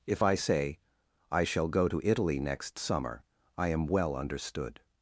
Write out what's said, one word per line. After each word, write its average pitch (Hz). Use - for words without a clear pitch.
If 104
I 98
say, 73
"I 85
shall 82
go 90
to 80
Italy 95
next 69
summer," 64
I 87
am 80
well 85
understood. 69